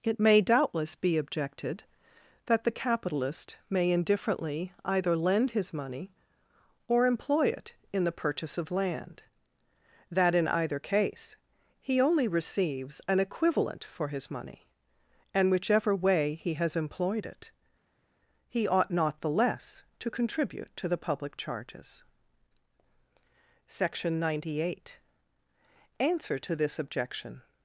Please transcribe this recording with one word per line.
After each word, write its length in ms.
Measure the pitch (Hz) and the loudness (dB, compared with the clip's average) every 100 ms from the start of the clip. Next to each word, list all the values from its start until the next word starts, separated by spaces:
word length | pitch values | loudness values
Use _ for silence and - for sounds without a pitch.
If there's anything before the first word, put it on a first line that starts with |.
It 160 | 226 220 | -2 4
may 220 | 214 214 | 8 8
doubtless 540 | 196 240 302 165 156 | 8 4 4 0 -4
be 220 | - 185 160 | -2 2 2
objected, 680 | 151 160 139 - - 185 - _ _ - - _ - | 0 -4 -4 -4 -6 -6 -12 _ _ -20 -20 _ 0
that 160 | 226 | 2
the 80 | 233 | 2
capitalist 840 | - 254 233 - 147 131 165 - - _ | -2 -2 -2 0 -2 -2 -4 -10 -12 _
may 220 | 190 180 | 0 2
indifferently 840 | 175 170 202 - 185 160 151 180 - | 2 2 0 0 -2 -4 -4 -6 -8
either 320 | - 190 175 | -2 0 2
lend 360 | 165 170 202 247 | 2 2 2 2
his 220 | 226 180 | 0 -2
money, 380 | 156 135 127 190 _ _ _ _ _ _ _ - | -6 -6 -8 -10 _ _ _ _ _ _ _ 0
or 180 | 240 | 2
employ 420 | 254 240 - 294 254 | 4 0 0 2 2
it 280 | - - - _ | 0 -10 -20 _
in 100 | 196 | -2
the 80 | 175 | -2
purchase 460 | - 151 147 156 - | 0 -4 -2 -6 -6
of 140 | 156 | -4
land; 520 | 180 190 156 - - _ _ _ _ _ _ _ _ _ | -2 -2 -4 -8 -18 _ _ _ _ _ _ _ _ _
that 240 | 170 180 | 2 4
in 120 | 175 160 | 4 2
either 320 | 165 160 143 | 0 0 -4
case 580 | - 202 196 - - - _ _ _ _ | 0 2 2 -2 -12 -14 _ _ _ _
he 220 | - 254 | -2 2
only 260 | 269 339 233 | 4 4 2
receives 720 | 170 160 - 175 135 131 - - | 0 0 0 0 -2 -6 -8 0
an 120 | 190 | 0
equivalent 640 | 190 - 339 233 139 - | 0 0 2 2 -2 -4
for 240 | - - 147 | -14 -6 -4
his 240 | 143 - | -4 -6
money, 360 | 135 - - _ _ _ _ _ _ _ | -8 -10 -14 _ _ _ _ _ _ _
and 160 | 196 190 | 2 4
whichever 440 | 185 - 214 214 | 2 4 2 4
way 400 | 196 190 180 147 | 2 4 4 2
he 200 | 156 175 | -2 -4
has 200 | 151 170 | 0 0
employed 500 | 170 151 - 180 220 | 0 -4 -2 -2 -2
it, 260 | - - - _ _ _ _ _ _ _ _ _ _ | -6 -10 -14 _ _ _ _ _ _ _ _ _ _
he 200 | 240 214 | -2 2
ought 240 | 190 - | 2 2
not 300 | 175 156 - | 2 0 0
the 80 | 156 | -2
less 540 | 160 233 120 - - _ _ | 2 2 0 -10 -16 _ _
to 100 | 233 | -6
contribute 640 | 233 233 - 254 - - | -2 -2 0 -2 -4 -10
to 120 | - 170 | -8 -4
the 100 | 170 | -2
public 380 | - 143 143 - | -2 -4 -4 -8
charges. 680 | - 117 117 - - - _ _ _ _ _ _ _ _ _ _ _ _ _ _ _ _ _ | -8 -8 -8 -16 -18 -20 _ _ _ _ _ _ _ _ _ _ _ _ _ _ _ _ _
Section 520 | - 175 - 170 165 | -2 -2 0 -2 0
ninety 400 | 165 156 160 151 | 0 -2 -4 -4
eight. 400 | 170 - - - _ _ _ _ _ _ _ _ _ _ | -4 -6 -12 -16 _ _ _ _ _ _ _ _ _ _
Answer 380 | 277 359 - 135 | 0 0 -2 -6
to 180 | - | -4
this 220 | 156 151 - | -2 -2 -2
objection. 680 | 143 - 123 - 117 127 _ _ | -4 -4 -4 -8 -12 -14 _ _